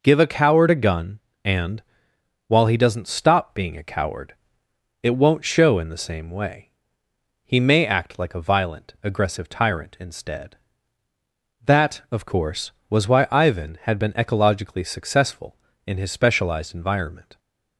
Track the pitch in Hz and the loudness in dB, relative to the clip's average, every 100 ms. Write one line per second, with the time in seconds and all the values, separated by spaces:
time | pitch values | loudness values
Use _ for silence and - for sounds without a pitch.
0 | 135 147 160 - 147 160 165 160 110 85 | 6 6 4 2 4 6 4 4 2 0
1 | 85 104 _ _ 101 95 87 110 _ _ | -6 -14 _ _ -2 -2 -2 -8 _ _
2 | _ _ _ _ _ 110 113 113 120 110 | _ _ _ _ _ 4 4 2 2 0
3 | 98 - 156 - - - 90 78 80 - | -10 0 2 2 0 -8 -8 -10 -10 -4
4 | 71 - 69 _ _ _ _ _ _ _ | -4 -6 -16 _ _ _ _ _ _ _
5 | 120 123 147 156 - - 160 98 80 80 | -2 4 4 2 -2 4 4 4 -2 -10
6 | - 80 80 90 101 - _ _ _ _ | -10 -10 -10 -8 -8 -10 _ _ _ _
7 | _ _ _ _ _ 127 127 156 143 95 | _ _ _ _ _ 0 2 2 2 -2
8 | - - 87 90 80 98 90 76 - _ | -4 -10 -8 -6 0 0 0 -8 -20 _
9 | 104 98 95 - 90 - 113 85 82 - | -8 -4 -4 -4 -14 -4 -2 -2 -10 -16
10 | 87 - - 76 69 _ _ _ _ _ | -16 -14 -12 -12 -14 _ _ _ _ _
11 | _ _ _ _ _ _ 120 147 151 - | _ _ _ _ _ _ 2 4 2 -4
12 | _ 117 - 95 78 - - _ _ 107 | _ -8 -4 -4 -4 -8 -12 _ _ -2
13 | 104 127 139 135 160 92 76 82 - 104 | 2 2 2 2 2 0 -8 -8 -4 -2
14 | 107 107 117 110 104 101 101 95 - - | -2 -2 -2 2 2 2 -6 -8 -8 -10
15 | - 139 139 - - _ _ _ - 95 | -2 0 0 -4 -18 _ _ _ -8 -6
16 | 95 - 120 - 90 78 78 85 87 98 | -6 2 2 2 -2 -4 -8 -8 -4 -4
17 | 80 80 _ - _ _ _ | -4 -10 _ -20 _ _ _